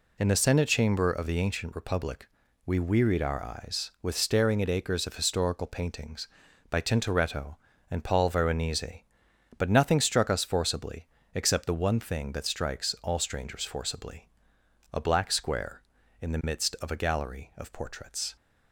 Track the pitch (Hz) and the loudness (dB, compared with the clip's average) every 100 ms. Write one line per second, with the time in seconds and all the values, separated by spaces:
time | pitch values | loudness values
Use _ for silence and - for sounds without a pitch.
0 | _ _ 101 98 - 143 147 - 110 95 | _ _ 2 4 6 4 4 4 4 4
1 | 90 82 82 85 95 - 85 - - 92 | 2 2 -2 0 0 -2 -8 -10 -4 -2
2 | 78 - - _ _ _ - 92 87 107 | -2 -8 -16 _ _ _ -2 0 4 4
3 | 120 87 71 69 58 - - - - _ | 4 2 0 -2 -6 -12 -8 -8 -8 _
4 | 110 - - 110 110 107 90 90 - 87 | -4 -2 2 4 4 4 2 0 0 -2
5 | - - - 92 87 85 82 - 87 - | -2 -4 -2 2 0 0 -6 -4 -6 -6
6 | 76 80 - _ - _ _ 85 - 117 | -12 -12 -14 _ -20 _ _ -2 2 0
7 | 110 90 82 78 69 - _ _ _ 87 | 2 2 0 -2 -10 -14 _ _ _ -6
8 | - 92 90 87 82 82 80 76 - - | 2 4 4 4 2 2 0 -2 -6 -14
9 | _ _ _ _ _ - 90 117 139 160 | _ _ _ _ _ -4 4 4 6 2
10 | - 123 107 92 - 90 82 76 - - | 4 2 2 0 2 0 0 -4 -8 -12
11 | - _ _ - - 90 - 82 95 113 | -16 _ _ -2 0 0 0 0 2 2
12 | - 82 69 73 - - 76 65 - - | 0 -6 -4 -6 -6 -2 -4 -2 -6 -6
13 | - 85 - 69 64 - - 71 - - | -4 -2 -2 -6 -8 -8 -8 -6 -6 -8
14 | - - _ _ _ _ _ _ _ 82 | -12 -14 _ _ _ _ _ _ _ -4
15 | 82 82 98 - - 65 50 - _ _ | 2 2 2 -2 -2 -4 -6 -12 _ _
16 | _ _ 87 80 80 73 - - 80 78 | _ _ -4 -2 -2 -2 -4 -4 -8 -2
17 | 85 78 67 67 - - - - - - | 0 0 -2 -10 -16 -14 -14 -10 -10 -10
18 | - - - - _ _ _ | -12 -8 -8 -10 _ _ _